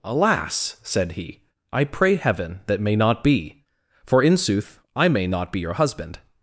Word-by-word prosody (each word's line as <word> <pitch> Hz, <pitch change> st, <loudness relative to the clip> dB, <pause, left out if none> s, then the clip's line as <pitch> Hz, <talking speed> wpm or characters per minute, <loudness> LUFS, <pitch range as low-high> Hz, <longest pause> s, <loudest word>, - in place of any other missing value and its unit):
"Alas!" -, -, 0 dB
said -, -, -2 dB
he, -, -, -12 dB, 0.3 s
"I 130 Hz, +4 st, +1 dB
pray 190 Hz, +7 st, +2 dB
heaven 90 Hz, -, -3 dB
that 105 Hz, 0 st, -1 dB
may 105 Hz, 0 st, 0 dB
not 110 Hz, +2 st, +2 dB
be; 145 Hz, 0 st, 0 dB, 0.4 s
for 130 Hz, 0 st, +4 dB
in 170 Hz, +5 st, +6 dB
sooth 105 Hz, -, -2 dB, 0.2 s
I 170 Hz, +7 st, +4 dB
may 100 Hz, -, +1 dB
not 90 Hz, -1 st, -4 dB
be 95 Hz, -, -3 dB
your 85 Hz, -1 st, -5 dB
husband. -, -, -2 dB
115 Hz, 175 wpm, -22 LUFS, 95-145 Hz, 0.4 s, in